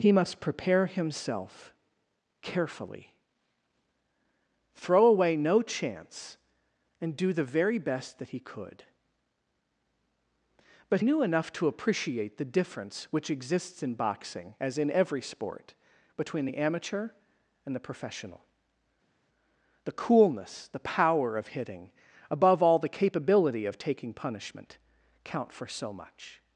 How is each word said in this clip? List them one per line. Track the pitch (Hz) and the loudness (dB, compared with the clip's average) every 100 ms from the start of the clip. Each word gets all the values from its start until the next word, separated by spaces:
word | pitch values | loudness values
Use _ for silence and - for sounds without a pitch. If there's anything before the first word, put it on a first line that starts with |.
He | 208 | 8
must | 196 180 - | 6 4 -2
prepare | - - 185 185 185 | -6 -2 2 2 2
himself | 190 160 143 - 107 95 - - _ _ _ _ _ _ _ | -2 -4 -4 -6 -6 -8 -16 -20 _ _ _ _ _ _ _
carefully, | - 180 165 - 95 - - _ _ _ _ _ _ _ _ _ _ _ _ _ _ _ _ | -6 -2 -4 -6 -12 -14 -18 _ _ _ _ _ _ _ _ _ _ _ _ _ _ _ _
throw | - - 180 | -14 4 6
away | 233 202 175 160 | 8 6 4 2
no | 151 214 | 4 2
chance, | 226 - 147 87 - - - - _ _ _ _ _ _ | 2 -4 -6 -6 -14 -18 -18 -20 _ _ _ _ _ _
and | 165 | -8
do | 143 185 | -2 0
the | 170 | 0
very | 135 156 190 233 | 0 0 2 0
best | 151 131 - - | -2 -4 -6 -14
that | 127 | -10
he | 131 | -10
could. | - - 92 - - _ _ _ _ _ _ _ _ _ _ _ _ _ _ _ _ _ _ - _ | -10 -12 -12 -16 -20 _ _ _ _ _ _ _ _ _ _ _ _ _ _ _ _ _ _ -20 _
But | 196 | 0
knew | 220 311 | 2 2
enough | 220 165 160 | 2 0 -2
to | - 160 | -2 -2
appreciate | - - 101 - 120 107 - | 0 -2 -2 -2 -4 -6 -6
the | 139 | -2
difference | 180 180 - 101 - - | -2 -2 -8 -12 -12 -4
which | 156 151 | -4 -2
exists | 143 127 180 - - | -6 -2 -2 -4 -6
in | 135 | -6
boxing, | 117 113 101 - 92 87 - | -2 -2 -2 -8 -12 -14 -6
as | 135 131 | -4 -2
in | 147 | 0
every | 175 180 139 | 2 2 0
sport, | - - 101 - - _ _ _ _ - | -6 -8 -8 -8 -18 _ _ _ _ -8
between | 156 165 | -4 -2
the | 131 139 | -4 0
amateur | 151 170 - 202 226 _ _ _ _ _ | -2 -2 -4 -6 -6 _ _ _ _ _
and | - | -8
the | 127 | -8
professional. | - 131 120 - 98 82 _ _ _ _ _ _ _ _ _ _ _ _ _ _ - | -8 -10 -10 -10 -12 -16 _ _ _ _ _ _ _ _ _ _ _ _ _ _ -10
The | |
coolness, | - - 233 202 113 92 - - | -8 6 8 8 4 -10 -18 -14
the | 135 | -10
power | - - 165 165 123 110 | -6 2 4 4 0 -4
of | - | -6
hitting, | 139 117 90 92 _ _ _ - | -8 -8 -12 -18 _ _ _ -8
above | 151 185 180 | 4 4 6
all | 170 165 | 6 4
the | 156 | 2
capability | - 196 175 143 202 160 117 | 0 0 2 4 4 4 0
of | 101 101 | -4 -4
taking | 160 131 120 | -4 -4 -6
punishment, | 104 143 104 - 104 98 - _ _ _ _ | -8 -8 -8 -12 -16 -20 -20 _ _ _ _
count | - 156 120 | -8 -8 -8
for | - 120 | -10 -12
so | - 113 | -8 -8
much. | 95 82 _ - - _ | -10 -16 _ -20 -20 _